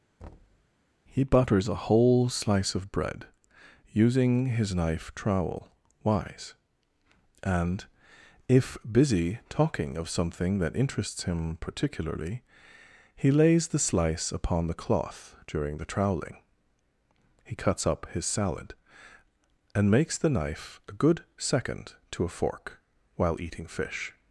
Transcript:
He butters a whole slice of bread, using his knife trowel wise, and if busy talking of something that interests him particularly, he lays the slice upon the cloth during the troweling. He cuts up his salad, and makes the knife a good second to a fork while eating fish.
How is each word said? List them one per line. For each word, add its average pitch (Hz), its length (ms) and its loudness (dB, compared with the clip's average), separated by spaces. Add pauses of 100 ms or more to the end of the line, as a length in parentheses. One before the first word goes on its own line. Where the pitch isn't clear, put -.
(1080)
He - 160 -2
butters 127 440 4
a - 200 -6
whole 123 420 6
slice 101 460 0
of 98 160 -6
bread, - 340 -4 (640)
using 123 600 4
his 110 280 -2
knife 82 400 -2
trowel - 540 -2 (340)
wise, - 500 -2 (880)
and 90 420 0 (640)
if 127 300 4 (120)
busy 107 500 4 (100)
talking 82 480 -2
of 82 120 -6
something 90 500 -2
that 85 160 -2
interests - 480 -4
him 82 340 -4
particularly, - 840 -6 (720)
he 135 160 4
lays 160 380 6
the 151 100 -2
slice 82 520 0
upon 85 360 -2
the 82 120 -4
cloth - 560 -4 (120)
during 76 320 -4
the 82 80 -10
troweling. 98 560 -2 (1000)
He - 100 -10
cuts - 320 -2
up 76 240 -2
his - 160 -4
salad, - 480 -4 (1000)
and 101 140 4
makes 123 300 2
the 165 100 2
knife 78 580 -4
a - 60 -16
good 160 300 2 (160)
second - 560 -4 (160)
to - 140 -2
a 85 40 -4
fork - 500 -6 (360)
while 85 260 0
eating 82 260 -10
fish. - 460 -8 (180)